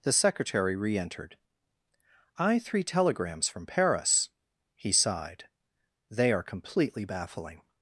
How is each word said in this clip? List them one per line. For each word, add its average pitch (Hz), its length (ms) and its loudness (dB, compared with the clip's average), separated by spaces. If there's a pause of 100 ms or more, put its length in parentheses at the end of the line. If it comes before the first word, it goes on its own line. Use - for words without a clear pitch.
The 139 80 2
secretary 98 640 2
re 104 220 0
entered. - 400 -8 (1000)
"I 214 220 2
three 208 240 -2
telegrams 120 680 0
from - 180 -8
Paris," - 640 2 (460)
he - 160 -4
sighed, 82 580 -2 (600)
"they 120 220 4
are 90 120 0
completely 107 600 -4
baffling." 87 580 -10 (200)